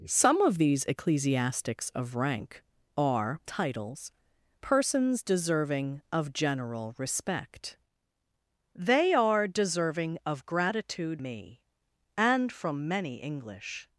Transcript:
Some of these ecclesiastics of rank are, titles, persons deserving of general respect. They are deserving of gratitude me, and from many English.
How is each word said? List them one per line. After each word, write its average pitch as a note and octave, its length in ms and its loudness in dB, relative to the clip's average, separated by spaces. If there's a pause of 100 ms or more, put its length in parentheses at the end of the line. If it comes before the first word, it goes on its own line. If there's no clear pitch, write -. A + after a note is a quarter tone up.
Some D#4 360 4
of C4+ 160 4
these C#3+ 280 2
ecclesiastics C3+ 1040 0
of B2 240 -6
rank C3+ 480 -4 (340)
are, C3 440 0
titles, B2 720 -6 (480)
persons C4 640 2
deserving D3 760 0 (100)
of D3+ 200 -2
general A#2 680 -2
respect. - 800 -6 (1000)
They C4+ 360 4
are G#3+ 360 4
deserving E3 760 0
of D3 220 -4
gratitude F3 760 -2
me, A#2 400 -10 (560)
and B3 360 2
from D3 340 -4
many E3 300 -2
English. A#2+ 800 -10